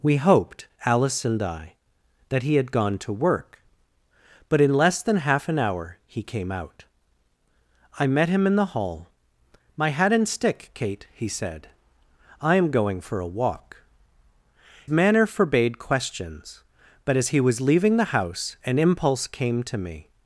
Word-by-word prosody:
We 150 Hz, -1 st, +4 dB
hoped, 185 Hz, +7 st, +3 dB, 0.2 s
Alice 130 Hz, +3 st, +1 dB
and 110 Hz, -3 st, -1 dB
I, 80 Hz, -4 st, -8 dB, 0.6 s
that 130 Hz, -1 st, 0 dB
he 150 Hz, +4 st, 0 dB
had 130 Hz, -3 st, +1 dB
gone 105 Hz, -5 st, 0 dB
to 105 Hz, -, -7 dB
work. 100 Hz, -, -1 dB, 0.9 s
But 155 Hz, 0 st, +3 dB
in 145 Hz, -1 st, +6 dB
less 175 Hz, +5 st, +3 dB
than 220 Hz, 0 st, +2 dB
half 145 Hz, -5 st, 0 dB
an 160 Hz, -3 st, -1 dB
hour 90 Hz, -8 st, -4 dB
he 120 Hz, -3 st, -9 dB
came 95 Hz, -1 st, -7 dB
out. 90 Hz, -5 st, -10 dB, 1.1 s
I 145 Hz, -, +2 dB
met 150 Hz, +5 st, +3 dB
him 195 Hz, +2 st, +2 dB
in 195 Hz, -, +3 dB
the 205 Hz, -1 st, +1 dB
hall. 90 Hz, -6 st, -6 dB, 0.7 s
"My 155 Hz, 0 st, +1 dB
hat 185 Hz, +7 st, +2 dB
and 225 Hz, -2 st, +3 dB
stick, 225 Hz, 0 st, -2 dB
Kate," 100 Hz, -5 st, -7 dB
he 115 Hz, -, -6 dB
said. 85 Hz, -7 st, -7 dB, 0.7 s
"I 160 Hz, +4 st, +4 dB
am 175 Hz, -4 st, +3 dB
going 105 Hz, -7 st, 0 dB
for 110 Hz, +3 st, -7 dB
a 90 Hz, -1 st, -8 dB
walk." 125 Hz, +4 st, -4 dB, 1.1 s
Manner 205 Hz, +8 st, +5 dB
forbade 140 Hz, -, +1 dB
questions, 125 Hz, -, -5 dB, 0.4 s
but 140 Hz, -, +1 dB
as 130 Hz, -1 st, +2 dB
he 145 Hz, -2 st, +2 dB
was 125 Hz, -1 st, +2 dB
leaving 180 Hz, +11 st, +4 dB
the 230 Hz, -3 st, 0 dB
house 90 Hz, -1 st, -3 dB
an 125 Hz, +2 st, 0 dB
impulse 155 Hz, -6 st, +2 dB
came 120 Hz, -2 st, -3 dB
to 125 Hz, -, -6 dB
me. 85 Hz, -5 st, -10 dB
135 Hz, 165 wpm, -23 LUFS, 105-160 Hz, 1.1 s, in